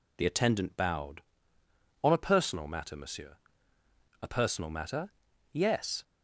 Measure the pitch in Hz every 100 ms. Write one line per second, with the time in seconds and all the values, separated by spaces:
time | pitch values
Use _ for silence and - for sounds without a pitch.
0 | _ - 90 - 120 107 90 - 92 80
1 | 71 69 _ _ _ _ _ _ _ _
2 | 143 165 - 190 - 87 73 80 73 76
3 | 69 - 71 73 _ _ _ _ _ _
4 | _ _ - - 117 - 80 78 78 139
5 | 196 _ _ _ _ 143 202 202 - -
6 | - _